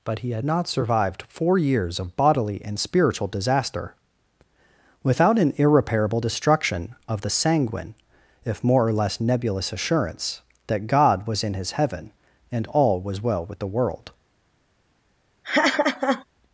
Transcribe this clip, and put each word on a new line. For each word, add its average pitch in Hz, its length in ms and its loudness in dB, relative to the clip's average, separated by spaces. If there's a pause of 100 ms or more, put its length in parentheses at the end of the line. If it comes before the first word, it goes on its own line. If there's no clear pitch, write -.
But 110 160 -4
he 120 120 -4
had 117 140 -4
not 165 240 -2
survived 110 600 0
four 180 300 0
years 110 420 0
of 90 160 -8
bodily 131 480 2
and 104 160 -6
spiritual 143 480 0
disaster 107 680 -2 (1040)
without 180 380 4
an 147 160 4
irreparable 117 640 4
destruction 117 800 0 (120)
of 107 140 -4
the - 80 -6
sanguine, 110 640 -2 (500)
if 107 200 -4
more 123 240 4
or 113 40 2
less 107 280 0
nebulous 117 520 -2
assurance - 680 -4 (240)
that 110 220 -2
God 113 400 4
was 110 160 -4
in 101 100 -2
his 95 180 -6
heaven 107 400 -4 (380)
and 113 180 -4
all 117 320 2
was 98 220 -6
well 101 240 -2
with - 140 -14
the 104 80 -8
world. 107 460 -4 (2500)